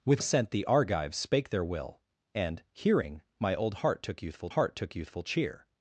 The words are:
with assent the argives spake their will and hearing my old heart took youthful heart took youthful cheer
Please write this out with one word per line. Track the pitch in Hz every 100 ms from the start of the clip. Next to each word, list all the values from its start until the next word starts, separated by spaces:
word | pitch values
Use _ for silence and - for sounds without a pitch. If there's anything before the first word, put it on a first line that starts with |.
with | - 139
assent | - 143 113
the | 104
argives | - 131 127 87 76 -
spake | - 139 135
their | 101
will | 85 85 64 - _ _ _
and | 113 85 85 _
hearing | - 202 185 76 76 _ _
my | 101
old | 92 110
heart | 104 156 -
took | - 95
youthful | 82 - 87
heart | - 113 -
took | 98
youthful | 85 78 87
cheer | 85 - 139 - _ _